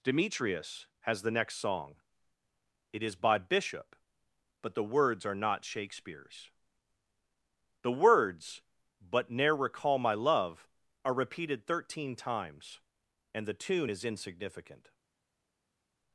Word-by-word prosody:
Demetrius 165 +10 -1
has 110 -3 -1
the 115 - 0
next 115 0 0
song: 70 +1 -4 1.0
it 105 - -6
is 110 -4 -3
by 110 +4 +5
Bishop, 90 -2 -2 0.6
but - - -7
the - - -1
words 115 +1 +2
are 100 - -2
not 105 +2 -1
Shakespeare's. 100 -1 -10 1.3
The 120 - +1
words, 110 - +5 0.4
"But 120 +8 0
ne'er 145 +6 +4
recall 140 0 +1
my 120 -3 +3
love," 105 - +1 0.3
are 130 - +1
repeated 140 +3 -3
thirteen 155 -5 -3
times, 75 -8 -7 0.6
and 110 -1 -4
the 105 - -6
tune 175 - 0
is 100 -1 -5
insignificant. 100 -5 -9
115 Hz, 115 wpm, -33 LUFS, 100-140 Hz, 1.3 s, by